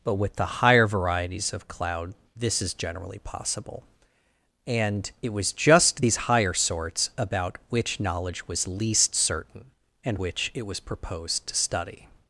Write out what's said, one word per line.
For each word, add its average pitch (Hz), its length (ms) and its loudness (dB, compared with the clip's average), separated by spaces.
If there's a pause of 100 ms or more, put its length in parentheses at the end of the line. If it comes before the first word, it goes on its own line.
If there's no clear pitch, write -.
But 107 120 0
with 101 200 0
the 101 100 0
higher 120 420 6
varieties 90 640 -2
of 104 140 -10
cloud 85 460 -6 (220)
this 117 260 -2
is 95 120 -4
generally 90 460 -8
possible, - 640 -8 (840)
and 107 460 0 (100)
it 117 120 -4
was 101 180 0
just - 500 6
these - 300 2
higher 110 240 4
sorts - 640 -2
about 95 420 -4 (100)
which - 300 -2
knowledge 90 480 -2
was 90 220 -4
least 107 440 2
certain, - 520 -2 (400)
and 104 140 0
which 90 380 -4
it 117 120 -6
was 98 140 -6
proposed - 680 -6
to - 80 -10
study. 98 540 -4 (220)